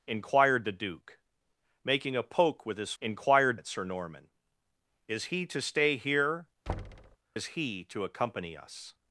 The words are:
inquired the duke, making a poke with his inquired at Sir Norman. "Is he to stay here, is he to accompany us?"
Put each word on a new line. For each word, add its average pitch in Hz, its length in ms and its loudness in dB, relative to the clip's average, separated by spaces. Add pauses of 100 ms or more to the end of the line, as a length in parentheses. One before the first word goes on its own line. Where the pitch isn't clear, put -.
inquired 127 580 4
the 107 60 -2
duke, 92 480 -10 (640)
making 135 320 0
a 120 80 0
poke 160 420 2
with 104 120 -4
his 104 240 -6
inquired 127 580 4
at - 120 -14
Sir - 160 -6
Norman. 87 460 -8 (800)
"Is 110 180 -4
he 180 220 -4
to 151 140 -4
stay 147 360 2
here, 143 520 0 (840)
is - 240 -8
he 107 280 -6
to - 180 -6
accompany 92 540 -4
us?" - 380 -16 (160)